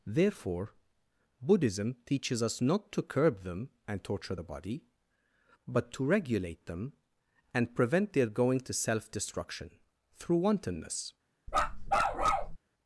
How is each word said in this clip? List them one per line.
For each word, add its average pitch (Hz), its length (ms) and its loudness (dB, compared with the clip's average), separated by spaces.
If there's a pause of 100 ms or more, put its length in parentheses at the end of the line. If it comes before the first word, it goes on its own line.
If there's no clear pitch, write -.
Therefore, 107 680 0 (680)
Buddhism 123 640 4
teaches 131 360 0
us 117 220 0
not 156 320 2
to 165 80 0
curb 135 400 2
them 92 280 -6 (180)
and 101 160 -6
torture 98 320 -4
the 90 100 -6
body, 80 420 -8 (800)
but 123 260 -2
to 131 120 -2
regulate 120 640 0
them 92 260 -6 (600)
and 120 220 0
prevent 165 380 2
their 127 140 4
going 123 340 2
to 107 120 -8
self - 380 -2
destruction - 600 -8 (440)
through - 220 0
wantonness. 170 760 -2 (1700)